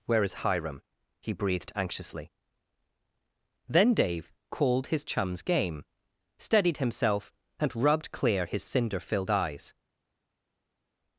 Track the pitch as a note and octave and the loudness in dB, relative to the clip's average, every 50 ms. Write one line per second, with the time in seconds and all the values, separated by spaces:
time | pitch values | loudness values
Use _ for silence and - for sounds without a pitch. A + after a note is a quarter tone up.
0 | _ - A#2 A2 G#2 F#2+ - - - G#2+ F#2 F2 D#2 D#2+ C#2+ C#2+ _ _ _ _ | _ 2 2 2 2 0 -2 -2 0 0 0 0 -2 -4 -8 -8 _ _ _ _
1 | _ _ _ _ - A2 G2+ E2+ G2+ G2 F#2 F2+ - - - G#2 F#2+ F2+ - - | _ _ _ _ -6 -6 -4 -2 0 0 0 -2 -4 -6 -4 -4 -2 -2 -4 -6
2 | F2 - - E2 D2+ - _ _ _ _ _ _ _ _ _ _ _ _ _ _ | -8 -8 -8 -10 -10 -12 _ _ _ _ _ _ _ _ _ _ _ _ _ _
3 | _ _ _ _ _ _ _ _ _ _ _ _ _ - A#2+ E3 G#3 B3 A3 D3 | _ _ _ _ _ _ _ _ _ _ _ _ _ 2 4 4 4 6 4 4
4 | A2 F2+ F2 E2+ - - _ _ _ _ - - D3 B2+ B2 C3 C3 - - D3 | 2 2 0 -4 -6 -10 _ _ _ _ -2 0 2 2 2 2 0 0 -2 -4
5 | - - - - G2 F#2 F2+ E2+ - - F3 D3+ G#2+ F2 D#2+ D2 - _ _ _ | -2 -2 -2 -2 0 0 -2 -4 -2 0 0 0 0 -2 -4 -6 -10 _ _ _
6 | _ _ _ _ _ _ _ _ - - - G#3+ F3 F3 D3+ - C3+ A#2+ A#2 - | _ _ _ _ _ _ _ _ -2 2 2 4 4 2 0 2 -2 -2 0 2
7 | - A2 G#2 G#2 - - _ _ _ _ _ - D#3 C3+ - A#2 A#2+ D3 D3+ D#3 | 2 2 2 0 -2 -8 _ _ _ _ _ -2 -2 -2 0 2 4 4 4 2
8 | - - - - - A#2+ G#2 F#2+ F2+ - - G2 - - - C3+ A#2+ A2 G2 F2+ | -2 -10 -6 0 2 2 2 2 0 0 -2 -4 -4 0 0 0 0 0 -2 -4
9 | - - A2+ G2 F#2+ G2 G#2+ G2 F2+ D#2+ D2 C#2+ - - - _ _ _ _ _ | -2 -2 -2 -2 0 0 0 0 0 -2 -4 -8 -10 -12 -12 _ _ _ _ _
10 | _ _ _ _ _ _ _ _ _ _ _ _ _ _ _ _ _ _ _ _ | _ _ _ _ _ _ _ _ _ _ _ _ _ _ _ _ _ _ _ _
11 | _ _ _ | _ _ _